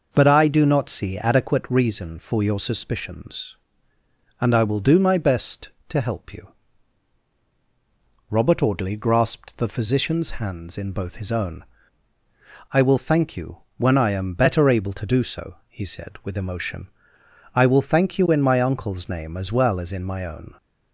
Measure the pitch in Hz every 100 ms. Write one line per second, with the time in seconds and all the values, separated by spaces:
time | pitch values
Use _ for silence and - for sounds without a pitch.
0 | _ 156 143 147 156 151 147 143 - -
1 | 95 95 113 127 - 135 - 127 123 -
2 | 85 85 - 113 104 98 - 113 - 113
3 | - 78 - - - _ _ _ _ _
4 | _ _ _ _ 123 117 107 107 101 175
5 | 190 185 143 123 - - - _ _ 151
6 | 117 92 - - - _ _ _ _ _
7 | _ _ _ _ _ _ _ _ _ _
8 | _ _ _ 110 135 165 123 95 95 104
9 | 113 117 113 - - - 117 - 107 135
10 | - 165 160 - 107 85 85 - 98 90
11 | 90 - 104 117 95 78 - _ _ _
12 | _ _ _ _ - - - 139 131 135
13 | - 165 160 - 82 87 _ _ 123 135
14 | 113 98 95 87 131 - 143 117 98 98
15 | 98 127 117 - - - _ - 98 -
16 | - - - 98 92 90 - 90 90 _
17 | _ _ _ _ - - 127 135 - 160
18 | 185 - 175 151 135 127 127 139 104 92
19 | - 85 78 87 95 120 123 92 87 95
20 | 92 95 90 78 - - _ _ _